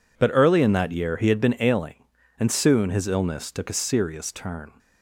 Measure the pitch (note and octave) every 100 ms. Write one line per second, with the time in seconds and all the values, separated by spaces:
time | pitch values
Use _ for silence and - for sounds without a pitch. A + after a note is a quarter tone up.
0 | _ _ B2 C3 D3 F3+ A#2+ F#2+ F2 E2+
1 | E2+ E2 A2 G#2+ B2 A#2+ A#2 A2+ D2+ -
2 | _ _ _ _ A2+ - D3+ B2+ G2 G2
3 | F#2 F#2+ F2+ D2+ - - F2+ - - B2
4 | F2 D#2 - - F#2 E2+ D#2 _ _ _